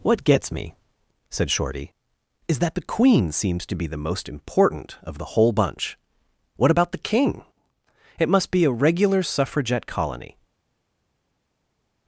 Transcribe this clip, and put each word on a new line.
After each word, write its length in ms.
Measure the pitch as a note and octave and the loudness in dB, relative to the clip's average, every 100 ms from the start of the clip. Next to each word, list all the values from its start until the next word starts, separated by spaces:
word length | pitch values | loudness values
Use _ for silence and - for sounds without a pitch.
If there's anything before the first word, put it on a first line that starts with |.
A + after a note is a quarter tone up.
"What 200 | F#3+ A3+ | 0 0
gets 280 | - C3+ - | 2 2 0
me," 240 | - - - _ _ _ _ _ | -8 -8 -14 _ _ _ _ _
said 220 | - D#2 | -4 -2
Shorty, 420 | - C#2 C#2 C#2+ _ _ _ _ _ - | -2 -4 -6 -12 _ _ _ _ _ -6
"is 100 | C3+ | -2
that 160 | E3 | -2
the 160 | - - | -4 -8
queen 420 | - C4 F#3+ E2+ | 2 6 6 2
seems 360 | - F#2+ F2 - | -2 -2 -2 -4
to 80 | |
be 100 | E2+ | -6
the 160 | D#2+ D#2 | -4 -6
most 260 | D#2 F#2 - | -6 -6 -8
important 720 | D2+ - - F#3+ D2+ - - | -14 -4 2 2 0 -12 -14
of 160 | - D2 | -14 -10
the 180 | - - | -4 2
whole 160 | A2+ | 4
bunch. 460 | A2 F2+ - - - _ _ _ _ _ - | 4 -2 -2 -12 -12 _ _ _ _ _ 0
What 140 | C3+ | 2
about 220 | E3 F3 | 2 0
the 120 | - | -4
king? 400 | - A3+ C#4 - - _ _ _ _ _ _ - | -2 0 0 -2 -14 _ _ _ _ _ _ -4
It 120 | D#3 | 2
must 200 | F#3+ - | 2 2
be 140 | F#3 | 2
a 80 | D#3 | 2
regular 500 | A#2 D3 E3+ G3 G3 | 4 2 4 2 2
suffragette 640 | F3 - C3+ D3+ A#2 A#2+ - | 0 -2 -2 -2 -2 -4 -4
colony." 520 | - D2+ B1 - _ _ _ _ _ _ _ _ _ _ _ _ _ _ _ _ _ | -4 -4 -6 -12 _ _ _ _ _ _ _ _ _ _ _ _ _ _ _ _ _